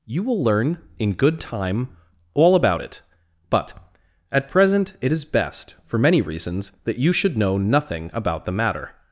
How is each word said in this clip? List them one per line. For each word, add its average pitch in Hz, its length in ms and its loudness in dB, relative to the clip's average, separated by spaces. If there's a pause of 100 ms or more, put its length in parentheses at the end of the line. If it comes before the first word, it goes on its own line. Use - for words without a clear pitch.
You 147 180 -6
will 226 200 -2
learn, 117 360 2 (180)
in 104 160 0
good 160 260 2
time, 104 560 -4 (380)
all 170 220 4
about 104 260 2
it; - 220 -12 (480)
but - 240 0 (560)
at 135 180 -2
present 196 520 2
it 131 120 0
is 156 120 -2
best, - 500 -4 (120)
for 117 120 -2
many 147 240 4
reasons, 87 480 -6 (140)
that 117 160 -4
you 156 120 4
should 175 240 0
know 101 220 2
nothing 98 560 -2
about 85 320 -4
the 92 60 -4
matter. 92 400 -4 (200)